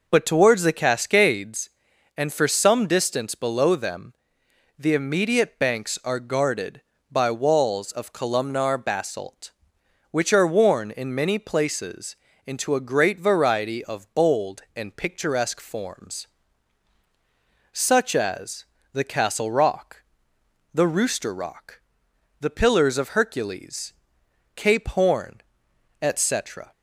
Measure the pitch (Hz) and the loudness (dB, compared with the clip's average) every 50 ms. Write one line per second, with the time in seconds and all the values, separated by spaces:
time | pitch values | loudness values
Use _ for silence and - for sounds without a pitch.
0 | _ _ - 160 - - 165 156 190 220 233 196 175 165 156 - 156 131 117 117 | _ _ 2 2 2 2 4 6 6 6 6 6 2 0 0 2 2 2 2 2
1 | - - - 208 208 170 117 98 98 110 110 - - - _ _ _ _ _ _ | 0 2 4 4 4 4 2 -2 -8 -10 -10 -12 -12 -12 _ _ _ _ _ _
2 | _ _ _ - 147 147 - - 156 139 - - - 196 226 247 226 156 170 185 | _ _ _ -6 -6 -6 0 0 0 0 2 4 4 4 4 4 2 2 0 0
3 | - - - 139 110 107 - _ 127 117 117 120 139 170 185 147 117 98 87 90 | 0 -2 -4 -6 -6 -6 -8 _ -6 -4 0 2 2 2 2 0 -2 -6 -6 -8
4 | - 120 _ _ _ _ _ _ _ _ _ _ _ _ _ - 139 156 156 143 | -14 -20 _ _ _ _ _ _ _ _ _ _ _ _ _ -4 0 0 0 0
5 | 139 135 151 180 208 226 240 247 220 - _ _ 139 127 120 110 104 - - - | 0 -2 -2 -2 0 0 2 0 0 -2 _ _ -2 0 0 -4 -6 -8 -10 -6
6 | - 123 127 127 123 120 131 135 143 139 120 104 95 95 - - _ _ _ _ | -4 -6 -6 -6 -6 -4 0 0 0 0 0 -4 -6 -8 -10 -18 _ _ _ _
7 | _ _ 131 135 123 120 117 113 131 147 160 156 135 113 101 98 98 - - 120 | _ _ -2 0 0 0 0 0 2 2 4 4 2 2 -2 -4 -8 -8 -10 -10
8 | 117 - - - 131 120 120 123 131 139 135 135 135 135 135 127 117 120 104 95 | -12 -10 -10 -8 -4 0 0 0 0 0 -4 -2 0 0 -2 -2 -2 -4 -4 -4
9 | - - - 104 98 92 _ _ - - _ _ _ _ _ _ _ _ _ _ | -6 -8 -10 -12 -12 -12 _ _ -20 -20 _ _ _ _ _ _ _ _ _ _
10 | _ _ - 156 165 - 214 202 185 165 160 202 226 208 156 117 107 104 107 127 | _ _ -2 -2 0 4 4 4 4 4 4 4 4 4 4 2 -2 -8 -10 -8
11 | 131 135 127 131 147 180 208 214 _ - - 156 156 147 - - 104 87 - - | -8 -6 -2 -2 -2 -2 -2 -4 _ -2 0 0 0 0 -2 -6 -8 -10 -12 -12
12 | - - - _ _ _ _ _ _ - 135 131 - - 143 135 131 120 131 147 | -16 -16 -18 _ _ _ _ _ _ -12 -10 -8 -2 -2 -2 -2 -2 -2 2 4
13 | 151 190 208 190 170 208 202 170 147 123 113 107 107 110 113 117 - - 113 101 | 4 4 2 0 2 2 4 4 4 2 2 0 -2 -4 -6 -8 -8 -8 -10 -10
14 | - _ _ - 165 165 143 110 101 95 98 - _ _ _ 120 110 101 _ - | -12 _ _ 2 2 4 2 0 -2 -6 -10 -16 _ _ _ -10 -10 -10 _ -8
15 | - 175 _ - - 160 135 123 120 - - - - - - 113 98 90 90 - | -8 -8 _ -6 -4 -2 -2 -2 -2 -4 -6 -12 -14 -12 -10 -8 -8 -10 -12 -16
16 | - 95 - - - _ _ _ _ _ _ _ _ _ _ _ _ _ _ _ | -18 -16 -16 -16 -16 _ _ _ _ _ _ _ _ _ _ _ _ _ _ _
17 | _ _ _ _ _ _ _ _ _ _ _ _ _ _ _ - - - 254 254 | _ _ _ _ _ _ _ _ _ _ _ _ _ _ _ -6 2 4 4 4
18 | 247 - - 139 107 98 92 - 98 - - - - _ _ _ _ _ - 135 | 4 2 0 0 0 0 -4 -6 -12 -14 -16 -16 -18 _ _ _ _ _ -6 -6
19 | 139 - - 147 117 104 - - 113 110 113 135 151 139 - - - _ - _ | -6 -4 -2 -2 0 0 -2 -4 -4 -2 2 2 2 2 2 -4 -16 _ -20 _
20 | _ _ _ _ _ _ _ _ _ _ _ _ _ _ - 147 175 170 156 185 | _ _ _ _ _ _ _ _ _ _ _ _ _ _ 0 0 2 2 2 0
21 | 233 254 - - - 113 92 92 90 80 - - _ - - _ _ _ _ _ | 0 0 -2 -4 -6 -6 -6 -6 -8 -8 -8 -16 _ -20 -20 _ _ _ _ _
22 | _ _ _ _ _ _ _ _ 143 151 _ - 214 240 240 175 147 139 123 135 | _ _ _ _ _ _ _ _ -8 -8 _ 2 2 4 4 4 2 2 2 -2
23 | 135 - - 214 233 - - 131 110 101 95 - - - - - - - _ _ | -4 -2 0 -2 -2 0 -2 -6 -6 -6 -8 -10 -12 -14 -12 -12 -12 -14 _ _
24 | _ _ _ _ _ _ _ _ _ _ _ - - 208 214 226 _ - - 190 | _ _ _ _ _ _ _ _ _ _ _ -2 2 2 2 2 _ -4 0 2
25 | 185 185 156 113 92 - - - _ _ _ _ _ _ _ _ _ _ _ _ | 2 2 2 0 -4 -12 -18 -20 _ _ _ _ _ _ _ _ _ _ _ _
26 | 151 147 - - - - 131 107 - - - - - - _ _ | -4 -4 -2 -2 -2 -2 -2 -4 -6 -8 -18 -18 -18 -20 _ _